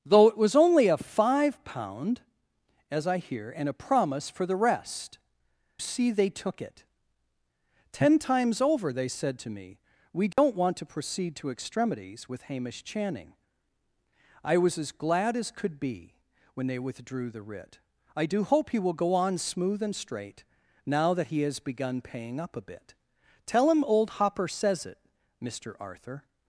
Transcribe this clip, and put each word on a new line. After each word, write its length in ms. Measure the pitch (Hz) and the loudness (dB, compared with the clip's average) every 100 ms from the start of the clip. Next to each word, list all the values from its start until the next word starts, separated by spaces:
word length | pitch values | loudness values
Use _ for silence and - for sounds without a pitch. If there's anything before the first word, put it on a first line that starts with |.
"Though 220 | - 208 214 | 8 8 8
it 100 | 214 | 6
was 180 | 214 | 4
only 320 | 285 349 330 214 | 6 8 8 6
a 100 | 156 | 2
five 640 | - - 220 277 294 - | 0 2 2 4 2 -2
pound, 580 | - 131 101 101 170 247 _ _ _ _ _ _ _ | -12 -8 -8 -6 -4 -4 _ _ _ _ _ _ _
as 160 | 151 | -4
I 140 | 160 180 | -2 -4
hear, 320 | - 123 107 | -4 -8 -8
and 180 | 151 143 | -4 -4
a 40 | |
promise 560 | - - 269 170 139 - | -6 2 2 2 -2 -6
for 160 | - | -6
the 100 | 180 | -2
rest, 640 | 190 233 151 - - - - _ _ _ _ _ - | 2 2 2 -4 -12 -14 -20 _ _ _ _ _ -14
see 320 | - - 247 | -8 0 2
they 180 | 208 196 | 4 0
took 320 | - 196 - | 0 -8 -6
it. 240 | 113 - _ _ _ _ _ _ _ _ _ _ _ | -14 -14 _ _ _ _ _ _ _ _ _ _ _
Ten 280 | - 285 311 | 2 4 4
times 420 | - 254 247 208 | 4 2 2 2
over, 320 | 269 311 170 | 2 2 0
they 160 | 123 127 | -4 -6
said 280 | - 143 127 | -4 -4 -4
to 100 | 117 | -10
me, 300 | 101 92 98 _ _ _ | -10 -12 -20 _ _ _
'We 160 | 165 202 | -2 0
don't 260 | - 285 | 4 2
want 220 | 190 180 170 | 2 -2 -2
to 80 | |
proceed 500 | 160 - - - 175 143 | -8 -8 -8 -6 -6 -6
to 140 | 143 | -8
extremities 800 | 123 - 220 233 123 95 107 - | -8 -8 -4 -2 -4 -10 -16 -12
with 140 | 127 | -12
Hamish 400 | - 131 123 - | -10 -8 -8 -10
Channing.' 520 | - 214 202 123 78 _ _ _ _ _ _ _ _ _ _ _ | -10 -6 -6 -6 -14 _ _ _ _ _ _ _ _ _ _ _
I 140 | 147 175 | 0 4
was 200 | 175 165 | 4 0
as 140 | 143 | -8
glad 440 | - 156 175 214 | -6 -2 0 0
as 160 | 240 214 | -2 -6
could 280 | - 202 143 | -6 -6 -4
be 400 | 139 98 85 _ _ _ _ | -6 -6 -14 _ _ _ _
when 140 | - 131 | -6 -4
they 120 | 127 | -4
withdrew 520 | 131 120 120 131 123 | -6 -10 -10 -6 -6
the 100 | 110 | -8
writ. 380 | 104 101 - - _ _ _ | -12 -14 -14 -20 _ _ _
I 120 | - 156 | -4 0
do 160 | 202 | 0
hope 260 | 196 302 - | 2 2 2
he 100 | 233 | -2
will 140 | 185 | -2
go 200 | 160 175 | 0 0
on 260 | 185 190 180 | 2 0 -2
smooth 440 | - - 180 202 | -6 -4 -2 -2
and 120 | 214 | -6
straight 500 | 190 - 110 101 - _ _ _ _ | -6 -8 -10 -10 -16 _ _ _ _
now 280 | - 147 165 | -4 0 2
that 120 | 180 156 | 0 -2
he 140 | 156 | -2
has 180 | 147 135 | -2 -4
begun 420 | - 120 131 127 | -10 -6 -4 -6
paying 380 | - 127 117 131 | -8 -12 -10 -10
up 160 | 175 | -10
a 60 | - | -12
bit. 320 | 98 87 _ _ _ _ _ _ - | -14 -18 _ _ _ _ _ _ 0
Tell 240 | 233 294 | 2 4
him 120 | 320 | 4
old 280 | 277 214 220 | 4 2 2
Hopper 360 | - 202 - 175 | 0 0 0 -6
says 380 | - 208 180 | 0 0 0
it, 140 | 92 - _ _ _ _ | -6 -16 _ _ _ _
Mister 360 | 117 - 113 98 | -10 -10 -14 -14
Arthur." 440 | 98 90 - 139 _ _ | -14 -14 -14 -14 _ _